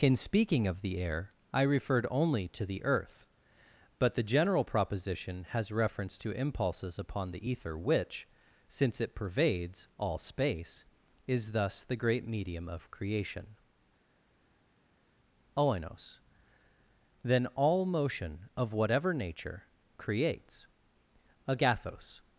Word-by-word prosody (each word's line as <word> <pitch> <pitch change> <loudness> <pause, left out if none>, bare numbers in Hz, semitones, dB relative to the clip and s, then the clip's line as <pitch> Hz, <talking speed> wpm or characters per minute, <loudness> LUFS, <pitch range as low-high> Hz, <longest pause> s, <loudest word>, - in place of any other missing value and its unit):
In 135 -3 +8
speaking 190 - +3
of 95 -1 -2
the 95 -2 -3
air, 90 +2 -3 0.2
I 135 - +4
referred 135 -3 +4
only 140 - +2
to 95 +5 -5
the 95 0 -6
earth; - - 0 0.7
but 125 - +4
the 120 - +2
general 155 - +5
proposition 95 -2 -2
has 115 -3 -1
reference 105 -3 0
to 110 - -4
impulses 95 - -2
upon 100 -1 -5
the 90 +7 -6
ether, 80 -11 -4
which, 80 - +1 0.4
since 135 -6 +1
it - - -2
pervades, 95 -3 0
all - - -2
space, 80 +1 -2 0.4
is 120 -4 0
thus 100 -3 0
the 125 - -3
great 115 +1 +2
medium 95 -7 -5
of 85 0 -10
creation. 105 +1 -4 2.0
OINOS. 130 - 0 1.0
Then 125 0 +4
all 165 +7 +5
motion, 115 - -2
of 125 -4 -1
whatever 120 +12 +3
nature, 90 - -6 0.3
creates? - - -2 0.8
AGATHOS. 125 -4 +1
110 Hz, 120 wpm, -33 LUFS, 95-130 Hz, 2.0 s, In